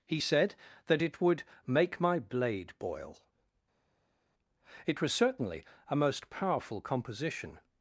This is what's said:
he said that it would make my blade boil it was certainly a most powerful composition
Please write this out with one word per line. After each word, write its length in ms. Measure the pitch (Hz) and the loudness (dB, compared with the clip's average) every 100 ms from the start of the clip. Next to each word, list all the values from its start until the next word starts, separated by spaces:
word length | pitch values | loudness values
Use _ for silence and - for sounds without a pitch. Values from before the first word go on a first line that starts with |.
he 160 | _ 160 | _ -4
said 360 | - 147 196 - - - - | 2 4 4 -2 -20 -20 0
that 160 | 156 | 2
it 200 | 160 - | 2 2
would 220 | 175 170 - - | 2 2 -2 -14
make 340 | - 131 180 - | 0 2 2 2
my 200 | 175 175 | 2 2
blade 540 | 107 123 123 98 87 - | -2 -2 0 -2 -8 -8
boil 400 | 95 73 - - _ _ _ _ _ _ _ _ _ _ _ _ _ _ _ - - | -8 -8 -12 -16 _ _ _ _ _ _ _ _ _ _ _ _ _ _ _ -6 -4
it 160 | 151 | 0
was 120 | 151 | 0
certainly 520 | - 247 254 107 80 - - - | 2 2 2 -6 -6 -14 -20 -4
a 80 | 143 | 2
most 340 | 147 - - | 2 0 -10
powerful 520 | - 190 143 - 101 | -4 -2 -2 -2 -10
composition 800 | - 131 113 107 156 - - 95 _ _ | -4 -4 -4 -6 -6 -6 -12 -16 _ _